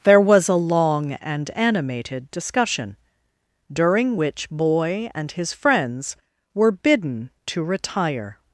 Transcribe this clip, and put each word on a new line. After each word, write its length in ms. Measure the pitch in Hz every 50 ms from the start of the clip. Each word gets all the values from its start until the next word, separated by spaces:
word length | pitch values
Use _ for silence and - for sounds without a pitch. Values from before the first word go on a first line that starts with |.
| _
There 180 | 208 202 202
was 280 | 202 196 208 196 170 -
a 60 | 185
long 580 | 175 170 165 175 170 165 156 151 147 147 143 135 -
and 300 | - 156 147 147 147 - -
animated 760 | - 226 233 220 185 143 131 123 120 117 - 131 131 127 -
discussion, 640 | - 175 - - - 254 240 - - - 117 101 104 _ _ _ _ _ _ _ _ _ _ _ _ _ _ _
during 440 | 147 165 170 175 185 220 247 254 240
which 320 | 185 156 147 - - - -
boy 580 | 156 151 160 160 160 165 160 165 185 208 226 - -
and 160 | 156 151 147
his 220 | - 180 175 - -
friends 640 | - - 285 269 202 139 120 120 131 135 - - _ _ _ _ _ _ _
were 200 | _ 202 220 226
bidden 580 | 196 - - 302 302 233 170 143 123 110 117 131 _ _ _
to 160 | - - 175
retire. 760 | 156 165 190 190 - - - 202 180 160 143 120 104 101 104 _ _ _